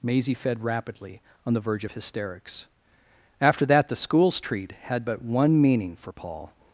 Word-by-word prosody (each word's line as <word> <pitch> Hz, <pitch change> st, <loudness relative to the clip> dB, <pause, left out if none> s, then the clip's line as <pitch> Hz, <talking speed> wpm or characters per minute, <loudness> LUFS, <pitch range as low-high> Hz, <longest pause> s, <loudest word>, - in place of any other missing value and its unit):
Maisie 125 Hz, +2 st, 0 dB
fed 120 Hz, -2 st, -4 dB
rapidly 115 Hz, 0 st, -7 dB, 0.2 s
on 120 Hz, -, 0 dB
the 115 Hz, -, +1 dB
verge 110 Hz, 0 st, -4 dB
of 105 Hz, -, -8 dB
hysterics, 105 Hz, -5 st, -8 dB, 0.7 s
After 145 Hz, -, +5 dB
that 145 Hz, -1 st, +5 dB
the -, -, -5 dB
schools 175 Hz, +3 st, +3 dB
treat 95 Hz, -7 st, -7 dB
had 120 Hz, -2 st, -4 dB
but 115 Hz, -1 st, -5 dB
one 140 Hz, +6 st, +3 dB
meaning 110 Hz, -11 st, +3 dB
for -, -, -16 dB
Paul. -, -, -13 dB
120 Hz, 170 wpm, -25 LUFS, 110-135 Hz, 0.7 s, After